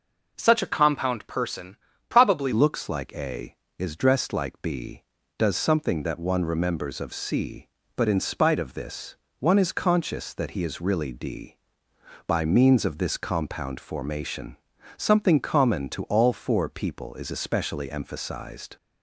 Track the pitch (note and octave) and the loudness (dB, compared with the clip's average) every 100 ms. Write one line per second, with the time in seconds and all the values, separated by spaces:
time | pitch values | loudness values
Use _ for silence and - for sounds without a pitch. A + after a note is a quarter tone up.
0 | _ _ _ - - A3+ F3 - D3+ C#3+ | _ _ _ 0 2 2 0 2 2 2
1 | C3 A#2+ - - A#2+ - F2+ F#2+ _ _ | -2 -4 -6 -4 -4 -6 -12 -18 _ _
2 | _ A#3 A#3 D#3 C3+ A2+ D3 - - D2+ | _ 6 6 4 2 4 4 2 -4 -4
3 | C2+ - C#2 B1 A#1+ _ _ - F2+ D#2 | -4 -6 -6 -6 -8 _ _ -6 -6 2
4 | C3 C3 - F#2 C#2 _ E2+ C2+ A1+ - | 2 2 0 -4 -4 _ -6 -6 -8 -12
5 | _ _ _ _ G#2+ - - D#3 - E2 | _ _ _ _ 0 2 0 0 0 -2
6 | D2+ D2+ F2 F#2 E2 E2 F2+ E2+ D2 - | -2 -4 0 0 0 0 0 -2 -4 -6
7 | C2+ - - C#3+ C#2+ A1+ - _ _ - | -10 -8 -4 -4 -4 -8 -18 _ _ -2
8 | A2+ G2 - - D#3+ C3 C#2 C#2 A1+ - | 2 2 0 0 2 2 -4 -8 -10 -10
9 | - - _ _ C#3+ G3+ F3+ - F#3 F3 | -14 -18 _ _ 2 4 2 0 0 0
10 | - C2 - - D#2 - E2+ - F2+ F#2 | 0 -8 -8 -6 -6 -2 -4 -2 -2 0
11 | C#2+ B1 C#2+ A1 A1+ _ _ _ _ _ | -2 -6 -8 -8 -12 _ _ _ _ _
12 | - - - E2+ D#2+ G#2 C3 C3 F#2+ D#2 | -20 -14 -2 0 4 6 8 6 4 0
13 | F2 - - E2+ D#2 - C2+ C2+ - D#2 | -2 -2 -2 -2 -2 -6 -6 -8 -8 -6
14 | C2+ D2+ C#2+ - A#1 - _ _ - - | -4 -4 -6 -8 -10 -14 _ _ -20 -8
15 | - G#3+ G3 D3+ - D#3 B2+ D#2+ C#2 - | 2 4 6 2 4 2 4 2 -2 -6
16 | - G#2+ B2 A#2 - G#2+ D2+ - F2+ - | 0 2 2 0 0 0 0 -2 -4 -4
17 | A#1 B1 D2 D2+ - G#2+ - D2+ C#2 D2 | -12 -8 -8 -6 -2 -2 -2 -6 -4 -6
18 | C#2 D2 - A#1 A1 A1+ - - _ _ | -6 -8 -8 -8 -10 -12 -16 -18 _ _